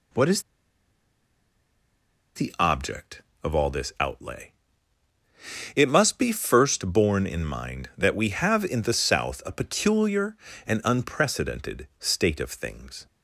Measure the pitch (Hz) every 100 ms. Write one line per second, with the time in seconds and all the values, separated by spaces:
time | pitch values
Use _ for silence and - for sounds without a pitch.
0 | _ - 143 208 - _ _ _ _ _
1 | _ _ _ _ _ _ _ _ _ _
2 | _ _ _ - - - 85 69 - -
3 | - - _ _ 76 78 71 69 - -
4 | 69 - - - - _ _ _ _ _
5 | _ _ _ _ - - - - 139 156
6 | 214 - 240 214 - 123 139 - 92 98
7 | 104 98 95 82 80 62 62 64 65 -
8 | 95 90 110 101 190 220 208 123 113 113
9 | - 76 62 - - - - - 208 214
10 | 214 202 208 - - - - 110 - 123
11 | 120 - 151 - 76 60 - 53 - _
12 | - - 92 76 62 - 57 53 - -
13 | - _